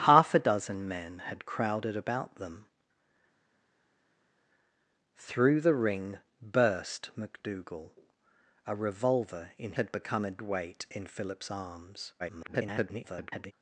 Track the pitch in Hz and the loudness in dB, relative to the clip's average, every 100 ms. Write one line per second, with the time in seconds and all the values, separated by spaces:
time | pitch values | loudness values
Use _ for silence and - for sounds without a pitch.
0 | - 151 165 165 123 104 - 98 98 90 | 12 10 10 4 4 2 0 -6 -4 -6
1 | 85 90 - 101 - - 110 107 110 104 | -8 -10 -10 -10 -8 -2 0 0 -2 -4
2 | 101 123 - - 92 85 107 _ _ _ | -2 -4 -6 -10 -12 -12 -20 _ _ _
3 | _ _ _ _ _ _ _ _ _ _ | _ _ _ _ _ _ _ _ _ _
4 | _ _ _ _ _ _ _ _ _ _ | _ _ _ _ _ _ _ _ _ _
5 | _ _ - - 131 151 165 139 110 98 | _ _ -8 4 6 6 4 4 2 0
6 | 95 98 _ _ 110 123 117 90 - - | -6 -10 _ _ -2 4 4 2 -6 -12
7 | - - 107 - 107 98 90 85 78 - | -10 -8 -10 -8 -8 -8 -8 -12 -12 -20
8 | _ _ _ _ _ _ - 104 107 98 | _ _ _ _ _ _ -8 -2 -2 2
9 | 127 127 107 87 87 - 110 92 107 104 | 2 2 0 -10 -12 -12 -6 -4 -4 -4
10 | - 110 101 92 107 95 87 - - 107 | -4 -2 -2 -6 -4 -4 -4 -10 -12 -10
11 | 92 - 95 98 - 98 92 87 87 101 | -10 -8 -8 -8 -8 -8 -8 -12 -16 -16
12 | - _ 87 90 - 120 110 107 95 107 | -16 _ -10 -10 -6 -4 -4 -4 -4 -6
13 | - 87 82 104 92 _ | -10 -12 -10 -12 -14 _